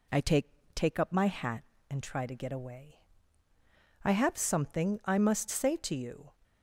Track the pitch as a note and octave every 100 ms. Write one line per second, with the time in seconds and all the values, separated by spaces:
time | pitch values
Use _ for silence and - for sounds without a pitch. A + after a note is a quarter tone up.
0 | _ C#3 - D3 - _ _ - D#3+ -
1 | D#3+ F#3 G3+ - B2 D#3+ - _ _ C#3
2 | - C#3+ B2+ B2 C3 C3 B2+ B2 D3 -
3 | _ _ _ _ _ _ _ _ _ _
4 | G3+ G3 C4 - - E3 C#3+ E3 F3+ G#3
5 | - G3 G#3 G#3+ - - C4+ E4 - C#3
6 | A#2+ B2+ C#3+ _ _ _